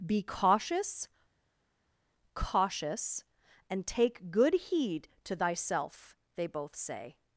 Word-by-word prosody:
"Be 210 +3 +1
cautious, 340 - +2 1.3
cautious, 190 -2 0 0.4
and 190 -1 -4
take 235 -6 +1
good 245 - +6
heed 335 - 0 0.2
to 190 - -4
thyself," 175 -1 -2 0.2
they 170 -2 -1
both 150 -3 -7
say. - - -8
195 Hz, 100 wpm, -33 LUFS, 175-245 Hz, 1.3 s, good